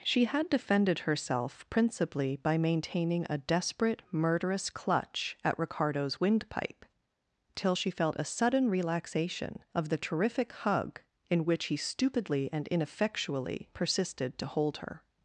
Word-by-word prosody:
She 245 -2 +5
had 290 +7 0
defended 200 - +3
herself 135 -4 -2
principally 165 -12 +1
by 155 +3 +1
maintaining 165 +1 +1
a 150 - 0
desperate, 175 - +1
murderous 170 +3 +1
clutch - - -1
at - - +1
Ricardo's 145 -4 -1
windpipe, 210 +4 0 0.7
till 185 -2 +2
she 185 +1 0
felt 165 -3 0
a 150 - -1
sudden 240 - +3
relaxation 170 -2 -2
of 165 -3 -1
the 160 - +1
terrific 230 - 0
hug - - -1 0.3
in 170 -2 +3
which 170 -1 +2
he 150 - -1
stupidly 155 - 0
and 150 -2 -3
ineffectually 160 - -2
persisted 170 -7 -1
to - - -4
hold 150 -2 -1
her. - - -11
170 Hz, 135 wpm, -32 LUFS, 150-200 Hz, 0.7 s, She